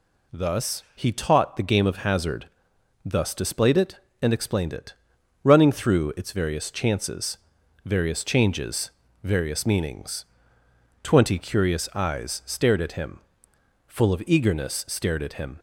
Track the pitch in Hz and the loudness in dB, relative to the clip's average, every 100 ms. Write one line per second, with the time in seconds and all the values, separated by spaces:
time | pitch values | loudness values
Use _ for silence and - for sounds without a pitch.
0 | _ _ _ 85 90 95 - - _ - | _ _ _ -6 -2 -2 -4 -10 _ -4
1 | 123 - - 151 - - 98 104 98 92 | -4 -2 4 4 4 -4 2 4 2 0
2 | 104 95 82 58 - _ _ _ _ _ | -2 0 -2 -6 -12 _ _ _ _ _
3 | - 92 80 - 92 - 117 160 185 - | -4 -4 -4 -6 -6 2 2 4 0 -6
4 | _ _ 120 113 - 107 82 - - - | _ _ 0 0 -2 -4 -4 -8 -14 -20
5 | _ _ _ _ 135 151 151 - 123 90 | _ _ _ _ 8 8 8 4 2 2
6 | 76 71 - 95 80 76 - - 117 104 | 2 -6 -8 -4 -4 -4 -8 -2 0 0
7 | - - - - _ _ _ _ 98 98 | -4 -8 -10 -10 _ _ _ _ -2 0
8 | 82 80 - 135 107 82 58 58 - _ | 0 -4 -2 2 2 0 -6 -8 -10 _
9 | _ _ 90 98 78 73 113 101 78 53 | _ _ -2 0 0 -4 0 0 -2 -8
10 | - - - _ _ _ _ _ _ _ | -12 -14 -14 _ _ _ _ _ _ _
11 | - 151 113 90 - 110 92 85 - 98 | 2 4 4 -2 -2 0 0 0 -4 -4
12 | 90 71 60 - - - 127 98 82 - | -4 -4 -8 -12 -10 -2 2 2 -2 -6
13 | 69 - _ _ _ _ _ _ _ - | -10 -12 _ _ _ _ _ _ _ 0
14 | 110 90 107 165 110 80 65 - - - | 0 0 2 2 2 0 -4 -8 -8 -4
15 | 92 80 71 - 71 69 | -2 -2 -6 -8 -12 -10